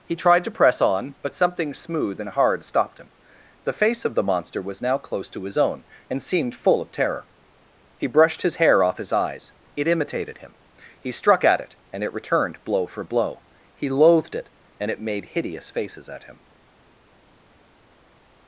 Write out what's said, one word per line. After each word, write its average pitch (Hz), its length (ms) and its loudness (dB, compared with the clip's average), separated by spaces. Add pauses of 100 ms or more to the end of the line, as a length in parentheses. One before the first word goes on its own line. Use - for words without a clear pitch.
He 175 100 -4
tried 175 280 4
to 214 80 -4
press 143 300 4
on, 117 400 0
but - 140 -6
something 180 380 -2
smooth 123 460 -4
and 104 120 -8
hard 104 320 2
stopped - 360 -2
him. - 120 -20 (520)
The 135 100 -2
face 226 320 0
of 123 100 -2
the 107 80 2
monster 95 380 -2
was 95 200 -8
now 127 160 0
close 101 320 -8
to 98 140 -10
his 98 140 -4
own, 101 280 -2 (240)
and 135 120 -4
seemed 135 340 -2
full 143 260 2
of 80 100 -8
terror. 98 360 -4 (720)
He 139 100 -4
brushed 156 340 4
his 170 140 -2
hair 123 280 4
off 90 140 0
his 107 160 -6
eyes. 85 400 -4 (220)
It 143 120 -2
imitated 127 520 -4
him. - 160 -20 (440)
He 127 120 -6
struck 180 320 2
at 98 180 4
it, - 160 -16 (160)
and 101 100 -4
it 104 100 -4
returned 107 500 -2
blow 98 240 0
for 98 160 -12
blow. 98 400 -2 (320)
He 143 140 -6
loathed 156 440 4
it, 85 160 -8 (300)
and 104 100 -4
it 104 100 -6
made 104 380 -6
hideous 90 320 -6
faces 95 400 -8
at 69 140 -14
him. - 180 -20 (2000)